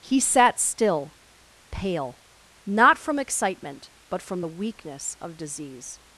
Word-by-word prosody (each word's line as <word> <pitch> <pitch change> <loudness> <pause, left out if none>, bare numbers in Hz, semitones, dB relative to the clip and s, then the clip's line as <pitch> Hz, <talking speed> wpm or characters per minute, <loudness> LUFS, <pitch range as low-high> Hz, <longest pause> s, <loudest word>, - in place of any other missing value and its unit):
He 270 0 +1
sat 245 -2 +5
still, 165 -11 +1 0.5
pale, 165 -10 -6 0.5
not 225 +10 +7
from 305 -2 -4
excitement 190 - -4 0.2
but 185 0 -6
from 185 -1 -8
the 170 - -6
weakness 165 -5 -8
of 165 -1 -13
disease. 145 -5 -12
185 Hz, 125 wpm, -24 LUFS, 150-225 Hz, 0.5 s, not